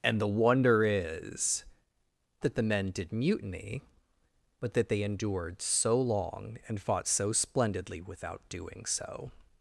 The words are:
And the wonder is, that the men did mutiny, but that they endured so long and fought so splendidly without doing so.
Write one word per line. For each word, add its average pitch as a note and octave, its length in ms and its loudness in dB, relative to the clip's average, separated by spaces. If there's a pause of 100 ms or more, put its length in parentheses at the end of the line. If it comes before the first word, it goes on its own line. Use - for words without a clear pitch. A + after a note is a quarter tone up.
And A#2 160 2
the G#2 80 2
wonder A#2 560 6
is, F2+ 800 0 (800)
that D3 120 0
the B2 80 0
men G2+ 280 0
did F#2 220 -6
mutiny, A2 680 -4 (760)
but A2+ 120 -4
that A#2 160 2
they G2+ 140 2
endured G2 580 -2
so A#2 400 2
long G#2 680 -2
and G#2 140 -4
fought - 260 -2
so G#2 260 0
splendidly G2 680 0
without F2+ 480 -10
doing - 360 -12
so. - 460 -6 (300)